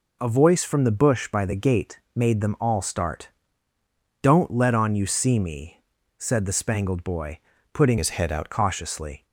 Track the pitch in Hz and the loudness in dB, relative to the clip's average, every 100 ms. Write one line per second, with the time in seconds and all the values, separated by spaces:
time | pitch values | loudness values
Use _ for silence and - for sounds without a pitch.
0 | _ _ 123 120 160 175 - 147 123 104 | _ _ -2 4 4 4 0 2 2 4
1 | 147 123 - 104 95 98 135 110 - - | 4 2 -2 -2 -2 0 0 0 -2 -16
2 | _ 120 117 107 104 - 117 107 - - | _ -2 0 2 0 -2 -2 -2 -4 -4
3 | 85 65 - _ _ _ _ _ _ _ | -6 -6 -18 _ _ _ _ _ _ _
4 | _ _ 135 165 175 117 123 117 110 104 | _ _ 4 4 4 0 2 2 2 0
5 | 98 - 127 120 90 73 78 _ _ _ | -2 -2 0 0 0 -6 -14 _ _ _
6 | _ _ - 117 95 95 - 107 95 90 | _ _ -4 -2 -2 -4 -4 -2 -2 -4
7 | 92 85 76 73 _ _ _ - 139 113 | -4 -6 -6 -12 _ _ _ 0 2 2
8 | 80 - 85 78 - - 101 - 82 - | -2 -2 -2 -4 -6 -2 -2 -2 -10 -10
9 | 76 69 _ | -12 -14 _